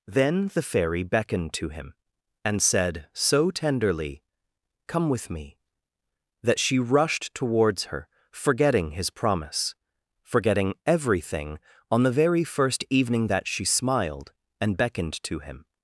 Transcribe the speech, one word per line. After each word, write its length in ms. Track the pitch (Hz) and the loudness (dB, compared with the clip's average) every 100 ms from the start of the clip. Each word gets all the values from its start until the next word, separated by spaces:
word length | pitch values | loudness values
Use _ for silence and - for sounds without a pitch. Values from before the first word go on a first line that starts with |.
| - | -2
Then 400 | 110 135 180 196 | 0 2 0 0
the 140 | 170 | -4
Fairy 420 | - 107 82 85 | 0 0 2 0
beckoned 500 | 92 113 - 95 80 | 0 -2 0 -4 -4
to 160 | - 82 | -6 -8
him 240 | 73 69 _ _ _ _ _ | -8 -14 _ _ _ _ _
and 180 | 107 104 | -2 0
said 460 | - 104 90 78 - | 2 4 2 -2 -12
so 380 | - - 143 170 | -4 2 4 2
tenderly, 720 | - 156 131 107 80 76 69 _ _ _ _ _ _ - | 0 -2 2 2 0 -4 -10 _ _ _ _ _ _ -4
'Come 220 | 170 160 | 0 2
with 200 | 123 - | 0 -2
me,' 280 | 82 73 _ _ _ _ _ _ _ _ _ | -10 -10 _ _ _ _ _ _ _ _ _
that 180 | 113 110 | 0 0
she 200 | - 131 | 2 0
rushed 540 | 120 139 160 - - | 2 2 2 -2 -6
towards 520 | - 123 113 110 95 | -6 0 4 4 2
her, 220 | - 69 - _ _ | -6 -8 -12 _ _
forgetting 600 | - - 123 147 120 80 | -4 -2 2 2 2 0
his 180 | 80 90 | -4 -8
promise, 680 | - 113 92 76 - - - _ _ _ _ | -2 0 0 -2 -6 -6 -8 _ _ _ _
forgetting 500 | _ 120 107 101 95 - | _ 0 2 2 0 -2
everything 760 | - 170 139 92 - 82 73 76 _ - _ | 0 0 2 0 -2 -8 -8 -12 _ -20 _
on 140 | 117 | 2
the 80 | 127 | 4
very 320 | 123 165 170 | 4 2 2
first 400 | 160 - 135 - - | 0 0 0 0 0
evening 380 | 131 120 117 110 | 0 2 0 2
that 220 | 95 - | 0 -2
she 160 | - | -6
smiled 680 | 95 - 127 131 85 71 69 _ _ _ | -2 -2 0 0 -2 -6 -14 _ _ _
and 180 | 107 90 | -2 0
beckoned 440 | 120 - 82 - | -2 -2 -6 -6
to 160 | - 80 | -8 -8
him. 260 | 71 67 - _ | -8 -16 -18 _